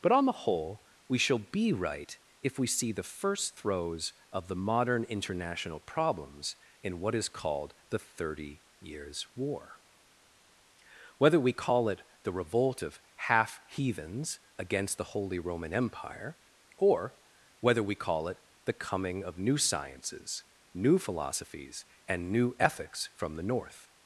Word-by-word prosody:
But - - +6
on 270 +2 +9
the 250 - +1
whole 80 +7 -1 0.2
we 130 - +3
shall 120 - +5
be 200 - +1
right - - -4 0.2
if 135 0 -1
we 130 -2 +2
see 120 0 +3
the 105 - -5
first 200 0 -1
throes 85 -5 -2 0.2
of 95 -2 -5
the 95 - -4
modern 115 +5 +3
international 90 -7 -4
problems 75 - -2 0.3
in 90 -3 -5
what 110 +6 0
is 110 - +1
called - - -4
the - - -1
Thirty 75 -1 -8 0.2
Years' 75 -2 -8
War; 140 +3 -6 1.4
whether 155 +5 +9
we 125 -3 +4
call 120 -1 +3
it - - -1 0.2
the - - -1
revolt 120 +9 +1
of - - -7 0.3
half 110 -1 +5
heathens 120 - -3 0.2
against 100 +2 0
the - - -6
Holy 95 -3 -2
Roman 85 -2 -5
Empire, 120 0 -3 0.4
or - - +4 0.4
whether 120 -1 +6
we 105 0 0
call 80 -5 -1
it - - -6 0.3
the - - +1
coming 95 0 -3
of - - -9
new 125 +10 +3
sciences, 70 - 0 0.3
new - - +6
philosophies, 70 -1 -4 0.2
and 90 -1 -1
new 120 +3 +4
ethics - - +2
from 80 -3 -5
the 80 - -7
north. 120 +4 -3
105 Hz, 145 wpm, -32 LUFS, 85-125 Hz, 1.4 s, on